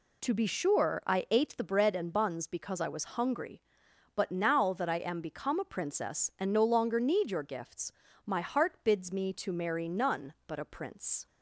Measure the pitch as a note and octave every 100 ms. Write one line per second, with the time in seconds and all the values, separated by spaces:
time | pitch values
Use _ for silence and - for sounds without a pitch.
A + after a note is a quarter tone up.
0 | _ _ - G#3+ A3 - F#4 G#4 E3 D#3+
1 | - F#3 - A#3 D4 - F3+ G3 G#3+ F#3
2 | E3+ F#3+ G#3+ E3 E3 E3+ - F3+ D#3 D3
3 | - - B3+ A#3+ - - _ _ _ _
4 | _ - G3+ F#3 G#3+ C#4+ F#3+ F3+ E3+ E3+
5 | F3 E3+ D#3+ - C4+ D#4+ G4 - D3 -
6 | G2+ - - _ F#3+ G#3 A3 A#3 A3+ A#3
7 | B3 F#4+ F4 F3 C#3+ B2+ A#2 - - _
8 | _ - - F#3 F3 C#4+ E4 - A3+ G#3
9 | F3+ F#3+ F#3+ F#3+ - F3 E3+ E3 E3+ F#3
10 | C4 C#3+ C3+ - - D3 D3+ - C3+ -
11 | - - - _